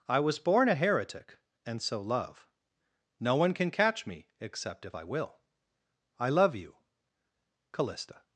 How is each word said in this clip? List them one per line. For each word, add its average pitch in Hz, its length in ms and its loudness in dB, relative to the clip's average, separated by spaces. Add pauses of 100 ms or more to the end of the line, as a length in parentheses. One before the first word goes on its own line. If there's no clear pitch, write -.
I 127 120 2
was 147 200 0
born 233 300 4
a 196 60 4
heretic 147 640 -2 (280)
and 113 160 -6
so 110 200 -4
love. 113 460 -4 (720)
No 123 160 2
one 175 180 4
can 180 180 0
catch 220 360 0
me 82 200 -12 (120)
except - 460 -10
if 90 120 -10
I 82 100 -10
will. 123 360 -8 (800)
"I 123 100 0
love 165 260 4
you. 85 220 -14 (960)
"Callista." - 500 -6 (120)